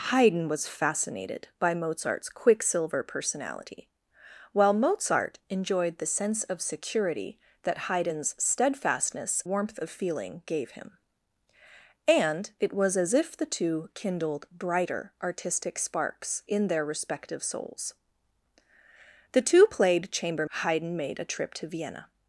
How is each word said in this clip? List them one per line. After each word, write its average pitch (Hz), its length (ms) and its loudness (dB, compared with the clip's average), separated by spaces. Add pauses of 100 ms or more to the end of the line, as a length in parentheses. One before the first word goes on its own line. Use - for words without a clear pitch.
"Haydn 202 380 6
was 151 200 -2
fascinated - 800 -4 (100)
by 170 160 2
Mozart's 160 520 -4
quicksilver 170 760 2
personality, - 840 -6 (640)
while 202 220 6
Mozart 214 640 2 (100)
enjoyed 185 520 -2
the 156 80 -4
sense 214 380 -2
of 180 140 -4
security 156 800 -4 (240)
that - 220 -2
Haydn's 170 480 -2 (100)
steadfastness - 1040 0
warmth 202 300 -2
of 165 120 -6
feeling 151 540 -6
gave 151 280 -4
him." - 260 -18 (1080)
And 196 540 2
it 202 140 0
was 196 240 2
as 180 160 2
if 320 240 2
the 311 80 -2
two 165 480 -2
kindled 160 580 -4
brighter 175 680 -2
artistic 180 560 -4
sparks - 720 -4
in 208 200 0
their 160 160 0
respective 151 600 -6
souls. - 500 -8 (1400)
The 254 100 6
two 381 240 10
played 180 440 2
chamber 165 380 -2
Haydn 165 480 -2
made - 240 -4
a 170 40 -6
trip - 280 -6
to - 140 -10
Vienna. 160 440 -10 (180)